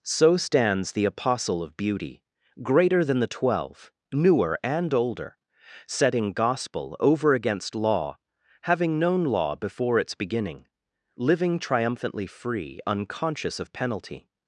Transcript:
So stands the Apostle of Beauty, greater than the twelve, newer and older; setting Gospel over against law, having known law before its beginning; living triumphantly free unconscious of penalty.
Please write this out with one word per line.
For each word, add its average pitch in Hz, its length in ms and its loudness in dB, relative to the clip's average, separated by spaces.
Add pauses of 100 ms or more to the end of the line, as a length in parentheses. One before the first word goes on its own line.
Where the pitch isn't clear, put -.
So 160 320 4
stands 107 580 0
the 104 120 2
Apostle 101 560 -2
of 80 160 -10
Beauty, 98 460 -4 (400)
greater 175 420 2
than 135 140 0
the 117 80 2
twelve, 92 640 -4 (220)
newer 135 500 4
and 151 300 -2
older; 117 440 -2 (500)
setting 123 440 2
Gospel 90 680 -4
over 147 320 6
against 107 420 -2
law, 104 420 0 (460)
having 170 340 2
known 175 280 2
law 85 320 0
before 117 420 0
its - 160 -2
beginning; 95 520 -6 (500)
living 170 420 0
triumphantly 117 680 -2
free 92 600 -8
unconscious 104 720 -4
of - 140 -10
penalty. 113 560 -8 (180)